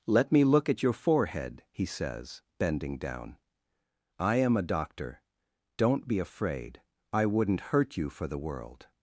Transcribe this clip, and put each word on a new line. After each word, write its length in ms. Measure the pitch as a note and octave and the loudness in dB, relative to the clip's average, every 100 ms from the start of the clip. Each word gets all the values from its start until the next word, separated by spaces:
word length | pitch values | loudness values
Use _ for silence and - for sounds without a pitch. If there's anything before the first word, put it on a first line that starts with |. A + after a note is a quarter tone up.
| - | 4
"Let 240 | A2 C3+ | 2 4
me 120 | D3 | 4
look 240 | C3+ D3 D3 | 6 4 2
at 140 | B2 | 0
your 120 | C3 | 0
forehead," 680 | A2+ - D#3 F2+ D#2+ B1+ B1 _ | 0 2 2 2 -4 -8 -12 _
he 140 | - | -6
says, 560 | F#2 - C#2+ A#1 B1 - _ _ | -6 -4 -6 -6 -12 -18 _ _
bending 400 | F2+ D2+ C#2 C#2 | 0 0 -4 -6
down. 400 | C2+ B1 A#1 - _ _ _ _ _ _ _ _ | -6 -8 -12 -16 _ _ _ _ _ _ _ _
"I 200 | F#2 A#2+ | 0 2
am 180 | B2+ | 2
a 60 | A2+ | 2
doctor. 600 | F2 E2+ D#2 - C2 - _ _ _ _ _ - | 0 -2 -4 -8 -10 -12 _ _ _ _ _ 0
Don't 300 | A2+ C3+ B2 | 0 0 -2
be 120 | G2+ | -2
afraid. 640 | F2 - G2 C#2 A1+ - _ _ _ | -2 -4 -4 -4 -8 -16 _ _ _
I 140 | A2 | 0
wouldn't 500 | G#2+ G#2+ G2+ F#2 - | 2 2 2 0 2
hurt 220 | C#3+ C#3+ - | 0 2 -2
you 120 | D2 | -6
for 180 | - D#2 | -4 -6
the 120 | C#2+ | -6
world." 480 | D#2 C2 A#1 B1+ - _ | -6 -8 -12 -18 -20 _